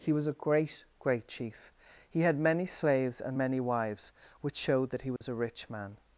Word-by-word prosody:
He 155 - +2
was 150 0 0
a 150 - +1
great 150 +1 +1
great 125 -5 0
chief. 115 -4 -8 0.4
He 165 - 0
had 165 -4 +4
many 160 +3 +4
slaves 130 -8 +2
and 130 +1 -4
many 130 0 +1
wives, 115 -5 -2 0.3
which 145 -1 -4
showed 130 -1 +4
that 125 - -4
he 130 -1 -5
was 125 - -5
a 125 - -4
rich 115 0 -3
man. 105 -2 -10
130 Hz, 205 wpm, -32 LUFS, 120-150 Hz, 0.4 s, had